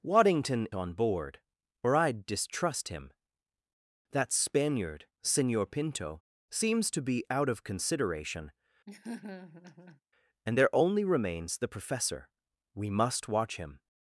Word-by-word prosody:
"Waddington 160 - +5
on 90 -2 -5
board, 95 -9 -2 0.4
or 125 +3 +4
I'd 140 -11 +3
distrust 105 -3 -2
him. 70 0 -12 1.0
That - - 0
Spaniard, 125 - +1
Senor 120 -8 +3
Pinto, 135 - -5 0.3
seems 225 -1 +2
to 165 - -1
be 125 -3 -1
out 135 +1 +1
of 120 -2 -4
consideration, 80 -4 -3 1.9
and 115 +3 -2
there 135 - +6
only 200 +5 +4
remains 90 - -1
the - - -3
professor. - - -3 0.4
We 105 +1 -5
must 115 +5 +1
watch 110 0 0
him." 70 -5 -13
115 Hz, 115 wpm, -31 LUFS, 90-145 Hz, 1.9 s, there